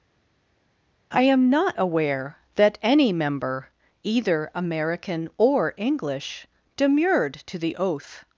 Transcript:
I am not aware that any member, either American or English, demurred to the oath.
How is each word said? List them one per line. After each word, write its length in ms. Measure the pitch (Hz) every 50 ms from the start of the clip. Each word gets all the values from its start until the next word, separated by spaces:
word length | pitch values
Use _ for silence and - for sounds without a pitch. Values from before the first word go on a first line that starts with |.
| _ _ _ _ _ _ _ _ _ _ _ _ _ _ _ _ _ _ _ _ _ _ -
I 100 | 262 254
am 260 | 269 269 262 254 254
not 260 | 262 302 370 381 -
aware 600 | - 190 185 160 165 156 143 139 135 131 143 - _ _ _ _
that 240 | - 208 214 214 - -
any 280 | 220 269 302 285 226
member, 580 | 180 165 156 143 143 139 135 131 131 131 135 _ _ _ _ _ _ _
either 480 | - 202 220 247 226 202 165 156 156 - _
American 720 | 175 180 170 160 160 156 160 170 170 - - 175 165 165 160 _
or 380 | - 208 262 285 240 170 156 -
English, 680 | - 202 254 311 269 - 143 135 139 - - - - - _ _ _ _ _ _ -
demurred 640 | 277 277 285 294 320 370 370 254 160 143 135 - -
to 140 | - - 170
the 180 | 165 165 -
oath. 480 | - 185 196 156 147 - - - - - _ _